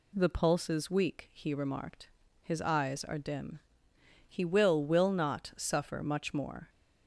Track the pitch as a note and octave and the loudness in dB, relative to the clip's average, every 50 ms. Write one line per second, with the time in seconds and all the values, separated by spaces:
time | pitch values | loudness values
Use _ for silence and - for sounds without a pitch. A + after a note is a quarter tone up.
0 | _ _ - G3+ F3+ E3+ - - - D#3+ E3+ F3 - - E3 D#3 D3 - F3+ G3 | _ _ 0 2 2 2 2 2 4 4 4 2 0 -2 -2 -2 -2 0 0 0
1 | F#3+ D#3 - - - _ _ - - D#3 C#3+ C#3 C#3+ C#3 C3+ C3+ - D#3+ - _ | 0 0 -2 -8 -20 _ _ -8 -6 -4 -4 -2 -4 -4 -4 -6 -6 -10 -12 _
2 | - - _ _ _ _ _ _ _ - E3+ D#3 - - D#3+ D3+ C#3 C3 C#3 C#3+ | -20 -20 _ _ _ _ _ _ _ -6 -4 -2 0 0 0 2 0 0 -4 -6
3 | - - - D3+ C#3+ - D3 C#3 C#3 - - D3+ _ _ _ _ _ _ _ _ | -6 -6 -6 -6 -4 -4 -6 -6 -6 -8 -12 -14 _ _ _ _ _ _ _ _
4 | _ _ - _ _ _ - - F3+ E3+ F3 G#3 G#3+ F#3+ D#3+ D3+ C#3+ C#3+ E3 E3+ | _ _ -20 _ _ _ -6 -4 -2 2 4 6 6 6 4 4 2 4 4 4
5 | F#3 G3 G3 F3+ D#3 D3 B2 - - - - - - - - D3 C#3+ - C#3+ - | 4 4 2 0 0 0 -2 -4 -8 -16 -12 -8 -4 -2 -2 -2 -2 -4 -8 -6
6 | D3+ D3 D3 D3 - - - D3 C3+ - - - D#3+ - _ _ _ _ _ _ | -2 -2 -2 -2 -4 -4 -4 -4 -6 -6 -8 -12 -16 -18 _ _ _ _ _ _
7 | _ | _